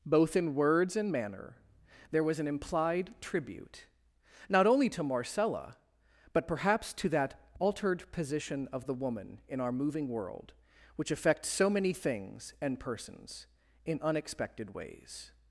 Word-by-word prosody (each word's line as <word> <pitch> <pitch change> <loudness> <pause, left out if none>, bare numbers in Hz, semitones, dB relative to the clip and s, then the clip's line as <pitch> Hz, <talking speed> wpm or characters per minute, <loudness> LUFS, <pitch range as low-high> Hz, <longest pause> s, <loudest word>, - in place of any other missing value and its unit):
Both 160 0 +5
in 170 -6 +2
words 160 +6 +5
and 210 -2 0
manner 100 - -5 0.5
there 155 0 +4
was 160 0 +1
an 155 - -1
implied 165 +5 -1
tribute, - - -6 0.6
not 190 +1 +8
only 255 +1 +7
to 170 - -4
Marcella, 140 - -1 0.6
but - - +2
perhaps 210 +2 +2
to 200 -2 -1
that 140 -5 +1 0.2
altered 190 -1 0
position 150 -4 -3
of 130 -1 -6
the 135 - -2
woman 125 -6 -6
in 135 -2 -4
our 125 -1 -1
moving 145 +3 -1
world 115 -3 -7 0.4
which 155 0 -3
affects 155 0 +2
so 195 0 +5
many 195 -2 +2
things 105 - -5
and 140 -3 -2
persons - - -9 0.4
in 160 -2 -2
unexpected 155 0 -3
ways. - - -12
155 Hz, 145 wpm, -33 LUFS, 135-185 Hz, 0.6 s, not